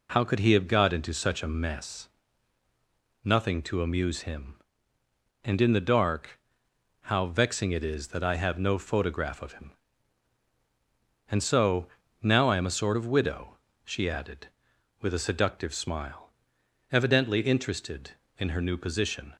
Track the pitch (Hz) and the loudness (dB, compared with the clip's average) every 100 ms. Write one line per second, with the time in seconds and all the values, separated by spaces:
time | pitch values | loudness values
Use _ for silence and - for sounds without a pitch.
0 | - 120 120 117 110 104 90 110 98 85 | 0 0 0 2 6 4 4 4 4 2
1 | 76 80 101 87 82 80 82 76 - - | -4 -2 -2 -2 -4 -2 -4 -6 -10 -16
2 | - _ _ _ _ _ _ _ _ _ | -18 _ _ _ _ _ _ _ _ _
3 | _ _ 104 113 101 85 73 92 85 87 | _ _ 2 2 2 -4 -2 -2 0 0
4 | 90 82 - 76 65 - _ _ _ _ | -2 -4 -8 -10 -12 -18 _ _ _ _
5 | _ _ _ _ - 95 120 107 92 123 | _ _ _ _ -4 2 4 4 4 4
6 | 90 78 - - _ _ _ _ _ _ | 2 -2 -8 -20 _ _ _ _ _ _
7 | - 101 92 85 123 - 98 85 78 76 | -4 -2 0 0 0 0 -2 -2 -4 -6
8 | 73 90 90 87 92 85 95 98 - 107 | -6 -4 -2 0 -2 0 0 0 0 0
9 | 92 78 76 71 71 - 71 _ _ _ | 0 -2 -6 -6 -14 -16 -20 _ _ _
10 | _ _ _ _ _ _ _ _ _ _ | _ _ _ _ _ _ _ _ _ _
11 | _ _ _ 104 - 135 104 90 87 _ | _ _ _ -2 2 4 4 2 -4 _
12 | _ _ 107 117 135 95 90 - 104 113 | _ _ 4 4 6 2 0 0 0 -2
13 | 117 139 123 - - _ _ _ - - | 2 0 0 -4 -14 _ _ _ -10 -4
14 | 87 76 71 - - _ _ _ _ _ | -2 -4 -8 -16 -20 _ _ _ _ _
15 | 101 87 - 87 98 - 82 - - 80 | -4 -2 -2 0 0 0 -8 -6 -6 -6
16 | 71 - - _ _ _ _ _ _ 127 | -6 -14 -20 _ _ _ _ _ _ 0
17 | 123 131 120 107 117 131 - 85 - 73 | 4 2 4 0 2 0 0 -6 -6 -12
18 | 69 - _ - 92 82 90 90 92 80 | -12 -20 _ -6 -2 0 -2 -2 -2 -2
19 | 101 - 73 | -2 -4 -10